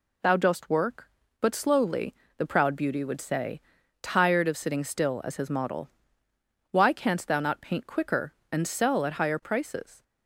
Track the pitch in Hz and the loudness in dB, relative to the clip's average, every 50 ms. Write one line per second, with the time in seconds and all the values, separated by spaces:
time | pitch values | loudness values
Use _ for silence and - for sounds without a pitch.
0 | _ _ _ _ - 185 185 180 190 185 175 - - _ 156 156 180 233 - - | _ _ _ _ 4 4 4 6 4 2 2 0 -2 _ 0 2 2 0 -4 -10
1 | - _ _ _ _ _ _ _ - 226 - - - 285 294 277 247 170 - - | -20 _ _ _ _ _ _ _ -2 -2 -2 0 0 2 4 4 2 2 -2 -4
2 | - - _ _ _ _ _ _ 160 - - 170 143 139 143 139 147 139 135 143 | -4 -6 _ _ _ _ _ _ -6 2 2 4 4 4 2 0 -2 -2 -2 -4
3 | 143 131 131 - - - 139 135 120 113 - - _ _ _ _ _ _ _ _ | -4 -6 -6 -8 -4 -4 -4 -4 -4 -6 -8 -12 _ _ _ _ _ _ _ _
4 | - - - 190 180 180 175 175 170 165 151 - - 160 147 143 143 - - - | -12 -2 2 4 4 4 4 4 2 0 -2 -2 -4 -4 -4 -2 -4 -4 -2 -2
5 | 160 139 127 117 - - - - 139 131 143 135 131 123 - 78 82 - _ _ | 0 0 0 -4 -6 -8 -6 -6 -6 -4 -2 -2 -2 -4 -6 -8 -8 -12 _ _
6 | _ _ _ _ _ _ _ _ _ _ _ _ _ _ - - - - 311 - | _ _ _ _ _ _ _ _ _ _ _ _ _ _ 4 4 4 4 4 2
7 | - 226 180 180 - - 156 147 147 147 - _ - - 175 - - - - - | 0 0 0 0 -2 -2 -2 0 0 -2 -4 _ -4 -6 -6 -6 -6 -4 -4 -4
8 | 311 - - 131 - 156 _ _ _ _ - 156 165 - - - 226 269 277 196 | -2 0 -2 -2 -2 -6 _ _ _ _ -4 -4 -2 -4 -2 0 0 2 2 2
9 | 143 147 156 - 165 151 151 151 _ - 214 247 302 - - - - - - - | 0 -2 -2 0 0 0 0 -4 _ -4 -4 -4 -4 -6 -10 -10 -10 -12 -20 -20
10 | _ _ _ _ _ | _ _ _ _ _